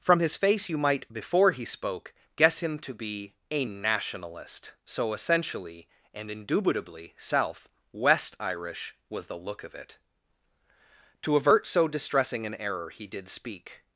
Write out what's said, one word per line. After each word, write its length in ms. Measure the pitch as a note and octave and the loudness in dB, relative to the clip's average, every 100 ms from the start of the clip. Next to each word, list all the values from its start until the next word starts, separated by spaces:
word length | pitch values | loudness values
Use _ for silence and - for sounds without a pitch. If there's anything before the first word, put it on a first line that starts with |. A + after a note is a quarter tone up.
From 180 | - F3 | 6 6
his 160 | E3 | 4
face 320 | - G3 G#3+ - | 2 2 2 0
you 120 | D#3 | 0
might, 260 | D3 C#3 - | 2 0 -2
before 400 | A2 - F3+ G3 | -10 0 6 6
he 140 | C3+ A#2+ | 4 -6
spoke, 480 | - G2+ F#2 - _ _ - | -4 -4 -4 -10 _ _ 4
guess 220 | D#3+ - | 4 4
him 180 | E3 D3+ | -4 -4
to 140 | D3 | -8
be 400 | A#2 A2 G#2 G2+ _ _ | -8 -6 -6 -8 _ _
a 140 | D3+ | -4
Nationalist, 1080 | B2 G2+ G#2 G#2+ - G2 E2+ E2+ - - - _ | -4 -2 0 0 -2 -8 -10 -12 -12 -14 -16 _
so 260 | - - A#2 | -8 -2 -2
essentially 760 | G#2 - E3+ E3 A2 F2 E2+ - _ _ | -2 2 0 0 -6 -8 -12 -18 _ _
and 180 | - G#2+ | -12 -10
indubitably 840 | G#2+ G#2 E3+ F3+ A2+ F#2 E2 E2 - | -10 0 2 2 0 -4 -14 -16 -12
south 520 | - C#3+ F#2+ - - _ _ | -2 0 0 -4 -20 _ _
west 420 | G#2 C3 D#3+ - - | 0 4 4 2 -4
Irish 560 | G2+ F2 F2 E2+ - - _ | -6 -4 -6 -8 -12 -14 _
was 180 | G#2+ F2 | -8 -6
the 100 | F2 | -8
look 260 | F#2 G2+ | -8 -8
of 100 | D#2+ | -10
it. 240 | D2 - - _ _ _ _ _ _ _ _ _ _ _ _ | -12 -16 -18 _ _ _ _ _ _ _ _ _ _ _ _
To 120 | - | 2
avert 300 | D3 C3 G#3 | 4 6 6
so 220 | - F3+ D#3+ | 6 4 4
distressing 580 | D3 - C#3 B2+ A#2+ | 2 2 2 2 -2
an 100 | A2 | -6
error 360 | A2 G#2 F#2 E2 | -4 -4 -4 -6
he 160 | - G#2 | -10 -10
did 200 | G2+ F#2 | -8 -4
speak 560 | - B2 F#2+ - - _ | -4 -6 -12 -14 -20 _